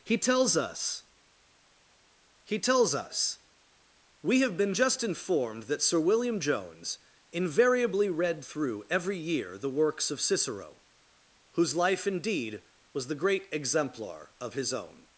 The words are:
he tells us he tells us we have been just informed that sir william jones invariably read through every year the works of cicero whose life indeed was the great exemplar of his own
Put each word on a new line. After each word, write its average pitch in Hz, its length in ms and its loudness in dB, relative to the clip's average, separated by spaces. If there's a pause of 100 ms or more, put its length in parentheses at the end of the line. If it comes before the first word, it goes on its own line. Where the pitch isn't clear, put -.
he 226 140 2
tells 254 400 4
us - 460 -4 (1400)
he 208 160 -4
tells 247 340 4
us - 460 -4 (800)
we 254 200 4
have 220 160 0
been 202 160 2
just 247 300 2
informed 135 600 -2
that 135 180 -2
sir - 180 2
william 220 400 2
jones 95 580 -4 (340)
invariably 208 800 2
read 165 340 0
through 127 480 -4
every 180 280 0
year 139 400 -2
the 131 120 -4
works 147 420 0
of 139 80 -4
cicero 98 600 -2 (720)
whose 160 220 2
life 180 320 2
indeed 160 560 -2 (300)
was 127 140 -4
the 151 80 -4
great 190 360 0
exemplar 123 920 -4
of 120 140 -8
his 127 180 -2
own 80 340 -10 (120)